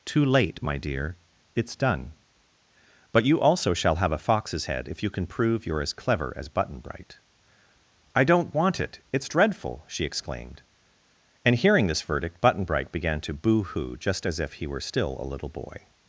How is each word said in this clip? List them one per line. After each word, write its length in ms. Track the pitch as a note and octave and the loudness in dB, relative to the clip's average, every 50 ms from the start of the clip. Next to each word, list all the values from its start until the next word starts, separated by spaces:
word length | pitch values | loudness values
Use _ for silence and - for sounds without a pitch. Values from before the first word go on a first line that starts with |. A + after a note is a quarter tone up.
| _ | _
"Too 200 | - - D3+ D3 | 0 2 2 4
late, 360 | C3+ C3 C3+ G#2+ E2 - - D2+ | 6 6 4 4 2 -2 -4 -2
my 140 | D2 C#2+ | -2 -2
dear; 400 | C#2 - D#2 C2+ C2+ D2 E2 F2 _ _ _ _ _ _ _ _ | -2 -2 -4 -2 -2 -4 -4 -6 _ _ _ _ _ _ _ _
it's 200 | A#2 A2+ - - | -4 -4 -4 -4
done. 380 | - C3+ B2+ G2 C2+ B1+ C#2+ D#2 _ _ _ _ _ _ _ _ _ _ _ _ _ _ _ _ _ _ _ | 0 0 0 0 -2 -6 -12 -14 _ _ _ _ _ _ _ _ _ _ _ _ _ _ _ _ _ _ _
But 140 | - A#2 A2 | 2 2 4
you 140 | C3 D#3 - | 6 4 6
also 360 | - C#3+ F3 F#3 - G#2 F2 | 6 4 4 4 0 0 0
shall 200 | - - F#2 D#2+ | 2 2 2 2
have 160 | E2+ G2 E2 | 4 2 0
a 60 | D#2 | 0
fox's 480 | D2 - - A2+ G#2+ - - - D#2 | 0 2 2 0 0 0 -4 -6 -6
head 240 | - - C#2+ B1+ B1 C#2 | -4 -4 -4 -6 -6 -8
if 140 | F2 - | -8 -4
you 60 | - G2+ | -4 -4
can 180 | - G2+ F2+ | -2 -4 -6
prove 380 | - - - A#2 A2+ A2+ A2 - | -4 -2 0 0 2 2 0 -2
you're 160 | F#2 D#2 D2+ | -4 -4 -2
as 140 | D2 - - | -2 -4 -6
clever 400 | - - - A#2 E2+ D2 B1+ - | -6 -2 -2 0 0 -2 -6 -6
as 140 | - D2 C#2 | -10 -12 -4
Button 300 | _ G2 - - C#2+ C2 | _ -2 -2 -2 -6 -12
Bright." 380 | - - - - - _ - _ _ _ _ _ _ _ _ _ _ _ _ _ _ _ _ _ _ _ _ | -12 -14 -16 -16 -16 _ -20 _ _ _ _ _ _ _ _ _ _ _ _ _ _ _ _ _ _ _ _
"I 80 | B2+ | 2
don't 300 | C3+ C#3 E3+ F3 E3+ - | 6 6 6 4 4 0
want 260 | - D3 E3+ F#3+ F3+ - | -2 0 0 0 0 0
it; 220 | D2+ - - - _ _ | -4 -6 -6 -20 _ _
it's 200 | - C#3 C3+ - | -4 -4 -4 -2
dreadful!" 560 | - D#3+ G3+ A3+ F#3 - - B1+ A#1+ C2+ - | 2 2 2 2 2 -4 -6 -8 -8 -8 -14
she 180 | - - - - | -12 -6 -4 -4
exclaimed; 580 | C#2+ - - - D#2 C#2 A#1 A#1+ B1+ C2+ - _ _ _ _ _ _ _ _ _ _ _ _ _ _ _ _ _ | -4 -4 -6 -8 -6 -8 -8 -10 -14 -18 -20 _ _ _ _ _ _ _ _ _ _ _ _ _ _ _ _ _
and, 100 | A#2+ B2 | 2 4
hearing 320 | A#2+ - G3 G#3+ F3+ A2 | 6 6 4 6 6 4
this 160 | F2 D#2 - | 2 0 -2
verdict, 380 | - - D#2 C#2+ D2 E2 - _ | -2 -2 -2 -2 -2 -4 -4 _
Button 240 | - B2 - F2 F#2+ | 4 4 4 4 -2
Bright 260 | D#2 D#2+ C#2 C2 - | 0 0 -2 -2 -2
began 300 | - E2+ D#2 E2 D#2 D2 | -6 -2 0 0 0 0
to 120 | - - | -2 -6
boo 300 | D2+ C#2+ - A2 A2 A2 | -8 0 2 2 4 4
hoo 340 | G2 E2+ - E2+ C#2+ B1 B1 | 2 -2 -6 -6 -6 -6 -8
just 300 | - - G2+ F#2 - - | -4 -2 -2 -2 -2 -2
as 140 | F#2+ D#2+ D#2+ | -4 -2 -2
if 140 | D#2 C#2+ - | -4 -6 -6
he 120 | - E2 | -8 -8
were 140 | C#2+ C#2 C2+ | -6 -6 -6
still 360 | - - - C3 G2+ C#2+ C2 - | -8 -4 -2 -2 -2 -2 -4 -6
a 100 | B1 C2+ | -6 -8
little 180 | C#2 C2+ - C#2 | -6 -8 -8 -8
boy. 380 | - - - - - - - _ _ _ _ | -8 -10 -12 -10 -14 -16 -18 _ _ _ _